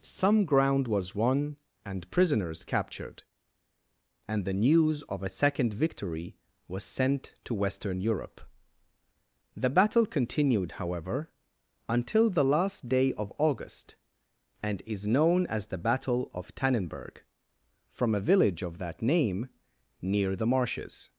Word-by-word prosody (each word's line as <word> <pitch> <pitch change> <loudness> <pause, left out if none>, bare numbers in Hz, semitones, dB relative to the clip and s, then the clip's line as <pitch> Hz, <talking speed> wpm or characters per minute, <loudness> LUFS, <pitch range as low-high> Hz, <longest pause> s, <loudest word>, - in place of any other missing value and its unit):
Some 205 +2 +3
ground 135 -3 +3
was 100 -4 -1
won 135 +7 0 0.3
and 95 -3 -7
prisoners 110 - +1
captured, - - -4 1.1
and 105 -3 -2
the 95 0 -1
news 155 +4 +4
of 100 -7 -6
a 95 - -3
second 140 -2 +1
victory 90 - -3 0.3
was 95 +3 -5
sent 135 +1 0
to 120 - -3
western 100 -2 -2
Europe. 110 +1 -3 1.1
The 125 - 0
battle 210 - +4
continued, 125 - +1
however, 90 - -4 0.6
until 120 - +3
the 155 -8 +2
last 155 0 +1
day 130 +1 +3
of 105 -3 -5
August 150 -2 -2 0.7
and 105 -3 -3
is 105 -2 -5
known 165 +10 +4
as 110 -2 -2
the 95 -3 -6
battle 120 +5 0
of 90 - -9
Tannenberg, 120 - -2 0.7
from 115 -3 0
a 100 - 0
village 105 - +3
of 85 -2 -6
that 85 +1 -7
name 120 - +1 0.5
near 95 +1 0
the 105 +4 -2
marshes. 125 0 -1
120 Hz, 130 wpm, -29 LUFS, 100-145 Hz, 1.1 s, news